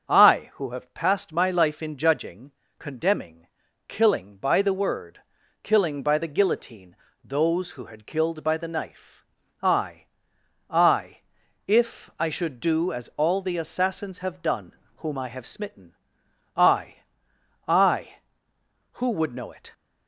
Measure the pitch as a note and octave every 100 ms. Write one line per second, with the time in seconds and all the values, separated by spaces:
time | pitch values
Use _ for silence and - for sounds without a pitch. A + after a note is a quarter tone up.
0 | - E3 G#3 G2+ - - C3 B2 - -
1 | F3 G3 - D#3+ F#3 F3+ D#3 D3+ D#3 C#3
2 | D#3+ C#3+ G#2 F2+ C3+ _ _ _ D3+ B2+
3 | E3 F#3+ F2 E2 _ _ _ _ - -
4 | A3 C3+ F#2+ G2+ C3+ F3 G3 F#3+ G3 G#2+
5 | F2 - _ _ _ _ - G#3+ F3 C#3+
6 | C#3 D3+ E3 D3 F#3+ D3+ - G#2+ F#2 _
7 | _ _ G#2 C#3 E3 F3 F3 - G2+ A2
8 | G#2+ D#3 E3 D#3 D3+ D#3+ E3 E3 G2 -
9 | - - _ _ _ _ F#3+ D3+ F#2 E2+
10 | _ _ _ _ _ _ _ E3 F3 B2
11 | F2+ - _ _ _ _ - A3 A3+ -
12 | - - E3 D3+ E3 B2 E3 D#3+ F3 B2
13 | A#2+ - D#3 G3 F#3 F3 D#3+ - F#3 F#3
14 | G3 F3+ F#3 D#3+ D#3+ A#2 F2+ _ _ _
15 | D#3 C#3 B2+ B2+ A#2+ - G#3 - F2 _
16 | _ _ _ _ _ - F3 A#2 E2+ -
17 | _ _ _ _ _ _ - F3 G3 A#2+
18 | E2 - _ _ _ _ _ _ _ -
19 | B3 F3+ D#3 B2 G2+ - - _ _ _